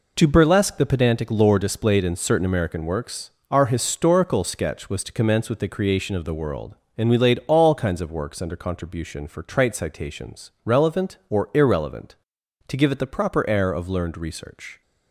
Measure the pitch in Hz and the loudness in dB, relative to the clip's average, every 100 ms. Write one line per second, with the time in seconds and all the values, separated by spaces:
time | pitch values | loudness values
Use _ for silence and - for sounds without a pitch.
0 | _ - 156 160 156 190 202 - 143 131 | _ 2 4 6 6 4 2 -2 -2 2
1 | 120 113 110 107 107 101 98 - 113 101 | 2 2 -2 4 6 4 0 -2 2 2
2 | 90 85 - 107 92 90 82 82 80 98 | 2 -4 0 0 2 0 -2 -4 -6 -6
3 | - - - _ _ 139 127 123 - - | -6 -14 -14 _ _ 2 2 0 -2 0
4 | 165 180 180 110 87 - 85 - - 98 | 2 4 2 -2 -2 -4 -6 -6 -8 -8
5 | - - 110 110 - 113 101 - 101 95 | -6 -2 2 0 -2 -6 -6 -2 0 0
6 | - 95 82 78 76 65 55 - _ - | -2 -6 -4 -6 -6 -8 -12 -18 _ -2
7 | 113 120 123 120 - 160 160 151 101 87 | 2 4 4 2 2 4 4 2 -2 -4
8 | 80 80 73 - 85 82 90 87 82 85 | -6 -6 -8 -8 -8 -6 -8 -8 -10 -10
9 | 80 73 76 - - - 123 - 82 - | -10 -10 -10 -12 -6 0 0 -2 -8 -8
10 | 73 - 60 - - _ - 123 160 185 | -12 -10 -16 -16 -20 _ 0 2 2 0
11 | 185 - _ 104 - 147 139 90 73 58 | -4 -8 _ -2 0 2 4 2 -2 -10
12 | 52 _ _ _ _ _ - 131 143 139 | -16 _ _ _ _ _ -10 0 0 0
13 | 135 - 202 156 - 104 92 82 87 92 | -6 -4 -2 -2 0 0 0 -2 -4 -4
14 | 85 80 82 - - - - - _ _ | -4 -6 -10 -10 -16 -18 -20 -20 _ _
15 | _ | _